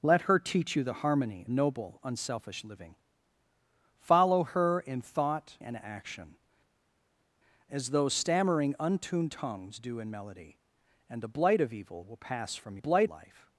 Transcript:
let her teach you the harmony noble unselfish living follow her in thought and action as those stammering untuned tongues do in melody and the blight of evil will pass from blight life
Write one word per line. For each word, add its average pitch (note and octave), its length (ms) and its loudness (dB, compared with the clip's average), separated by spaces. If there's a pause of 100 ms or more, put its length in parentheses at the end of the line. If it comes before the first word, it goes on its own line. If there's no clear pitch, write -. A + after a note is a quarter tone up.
let E3 220 6
her F#3+ 160 4
teach - 360 -2
you D3 80 2
the B2 100 -4
harmony C3+ 560 0
noble B2 540 0
unselfish A#2 600 -6
living F2+ 320 -16 (1000)
follow F3+ 460 6
her F3 360 0
in C3 220 -6
thought D3 600 -4
and A#2 140 -10
action G2 600 -14 (1300)
as C3 220 -6
those C#3+ 220 4
stammering E3 680 2
untuned E3+ 540 0
tongues G2+ 480 -8
do A#2 200 -8
in A2 120 -8
melody G2 480 -12 (500)
and A#2 120 -8
the A2+ 60 -8
blight F3 340 4
of A#2 120 0
evil F2+ 300 -12
will G#2+ 140 -18
pass A#2+ 380 -8
from G2+ 220 -12
blight F3 340 2
life - 440 -8 (120)